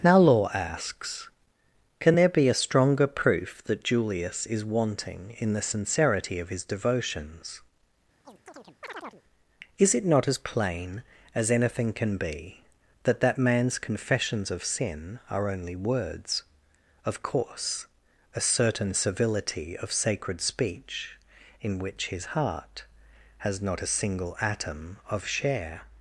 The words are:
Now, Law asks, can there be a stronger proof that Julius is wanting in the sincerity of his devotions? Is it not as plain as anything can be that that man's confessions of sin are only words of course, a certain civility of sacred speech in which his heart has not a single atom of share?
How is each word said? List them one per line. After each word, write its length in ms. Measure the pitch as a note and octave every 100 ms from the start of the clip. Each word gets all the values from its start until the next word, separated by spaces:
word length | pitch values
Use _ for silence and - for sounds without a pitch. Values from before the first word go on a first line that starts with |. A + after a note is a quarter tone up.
Now, 140 | F3 F#3+
Law 320 | E3+ A#2 G2
asks, 760 | G2 E2+ D#2+ - - - - - _ _ _ _ _ _ _
can 180 | E3
there 140 | E3+ F3+
be 180 | E3+ C3
a 60 |
stronger 540 | A2+ - C3+ C3+ C#3 C#3
proof 540 | - C3 F2+ - -
that 180 | - G#2
Julius 600 | - A#2+ A2 F#2+ F2 -
is 180 | - A2
wanting 720 | G#2+ A2 A2 G#2+ - F2 F#2+ A2+
in 120 | A2
the 100 | G#2
sincerity 800 | - G#2+ G2 - D3+ G2 - F2+
of 80 | F2
his 160 | F#2
devotions? 960 | - G2+ A#2+ B2 - - D2+ E2 - - _ _ _ _ _ _ - G3 - D4+ G#3+ C3+ - F#4+ F4 E3 _ _ _ _ - -
Is 160 | G3
it 100 | A#3+
not 240 | F#3+ C#3+ C#3
as 120 | B2+
plain 640 | - A#2+ G2 E2+ F2+ G2 - - - A#2
as 160 | A2
anything 420 | A#2+ A#2+ - A2+
can 240 | G#2+ A2 G2
be 460 | E2 D2+ E2 - _ _ _ _
that 160 | - -
that 180 | B2+ C3
man's 400 | B2+ A#2+ B2 -
confessions 720 | - G#2 - B2+ - A2+ F#2+
of 140 | F2+
sin 560 | - - A#2+ D2+ E2 A#2+ -
are 200 | G2+ G2+
only 260 | F#2+ F2 F2+
words 680 | G2+ C3 F2 E2+ - - - _ _ _ _ _ -
of 160 | -
course, 640 | - C#3+ - - - - - _ _ _ _
a 60 | -
certain 540 | - - A#2 - G2+
civility 840 | F#2 G#2 F#2+ A#2 G#2 - - D#2 F2+
of 100 | -
sacred 480 | - A2+ G2+ - F2
speech 800 | - - A#2 F2 - - - - _ - - _
in 180 | G#2+ F#2+
which 300 | F#2+ - -
his 160 | F#2
heart 600 | - D#3+ B2+ D#2 - - - - - - - -
has 220 | G#2 F#2+
not 220 | G2+ F2
a 60 | -
single 480 | - G#2 F#2 F2 -
atom 560 | G#2+ G#2 F2 D2+ D#2+ G2 -
of 160 | G#2 -
share? 560 | - C#3+ B2+ D#2+ E2 - -